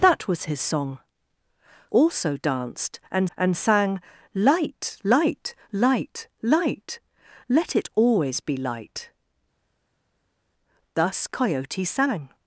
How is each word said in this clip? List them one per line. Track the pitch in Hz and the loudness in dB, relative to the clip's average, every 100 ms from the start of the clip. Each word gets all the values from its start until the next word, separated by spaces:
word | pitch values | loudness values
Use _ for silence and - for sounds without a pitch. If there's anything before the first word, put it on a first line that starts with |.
That | 370 - - | 4 4 -2
was | 175 | -4
his | - 147 | -4 -6
song. | - 151 139 135 _ _ _ _ _ _ _ - _ | -2 -4 -4 -10 _ _ _ _ _ _ _ -20 _
Also | 226 320 - 160 139 | 4 4 2 -4 -2
danced | 151 131 123 - - - _ | -2 -2 -4 -8 -12 -12 _
and | 190 185 - | -2 -2 0
and | 185 180 | 0 0
sang, | - 208 202 190 - - _ | 2 2 2 -4 -10 -20 _
Light! | 196 214 349 330 _ - - | 0 2 2 -2 _ -12 -6
light! | 196 262 330 - - - _ | 2 2 2 -2 -12 -16 _
light! | 196 247 247 - - - _ | 0 2 2 -2 -12 -16 _
light! | 226 311 330 - - - _ _ _ - - | 0 2 0 -4 -10 -18 _ _ _ -20 0
Let | 262 - | 0 2
it | 226 - - | -4 0 2
always | 240 220 139 123 | 4 2 0 -4
be | - 131 | -4 -4
light! | 131 120 107 - - _ _ _ _ _ _ _ _ _ _ _ _ _ _ _ _ _ _ | -4 -6 -10 -16 -18 _ _ _ _ _ _ _ _ _ _ _ _ _ _ _ _ _ _
Thus | 165 175 - - | -2 -2 -2 -10
Coyote | - 247 135 139 - | -2 -2 -2 -4 -6
sang. | 185 - 277 190 135 _ | -4 -2 -2 -2 -8 _